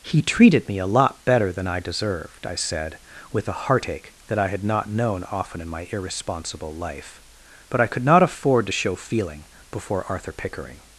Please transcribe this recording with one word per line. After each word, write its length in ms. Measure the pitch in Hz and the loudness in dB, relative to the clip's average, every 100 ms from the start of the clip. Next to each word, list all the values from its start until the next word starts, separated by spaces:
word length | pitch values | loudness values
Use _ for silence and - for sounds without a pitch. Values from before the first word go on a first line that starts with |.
"He 200 | - 151 | 4 2
treated 440 | - - 233 139 - | 2 8 8 8 0
me 120 | 98 | -4
a 80 | 92 | 2
lot 380 | 113 135 - | 4 4 2
better 260 | - 123 98 | 2 2 2
than 140 | 90 92 | -2 -4
I 120 | 90 | -4
deserved," 680 | 90 85 107 87 78 - - | -6 -4 -4 -4 -8 -12 -10
I 80 | |
said, 420 | 87 - 82 78 - - - - | -6 -4 -4 -6 -10 -18 -20 -4
with 160 | 110 104 | -4 -4
a 220 | 90 - | -6 2
heartache 460 | 131 - 76 - - - | 2 2 -8 -12 -20 -4
that 120 | 104 | 0
I 80 | 95 | 0
had 160 | 95 | 0
not 260 | 101 107 - | 0 0 0
known 340 | 104 117 92 | -2 0 -2
often 360 | - 98 - 87 | -4 -4 -4 -8
in 80 | 82 | -8
my 180 | 82 87 | -8 -6
irresponsible 840 | 104 92 - - 85 - - 80 | -6 -6 -8 -6 -8 -8 -10 -10
life; 460 | 80 85 71 - - - - - - - | -8 -8 -10 -14 -20 -20 -20 -20 -20 -4
but 100 | 123 | 0
I 80 | 113 | 0
could 180 | - | 0
not 180 | 127 170 | 4 6
afford 420 | 175 - 143 127 | 6 2 2 4
to 80 | 98 | 2
show 240 | - 107 90 | -2 -2 -4
feeling 500 | - 113 90 76 78 - - | -2 -2 -2 -8 -18 -20 -12
before 340 | 110 - 95 - | -10 -4 -6 -4
Arthur 260 | 95 - | -6 -8
Pickering. 500 | - 95 - 64 69 - | -8 -8 -8 -12 -16 -20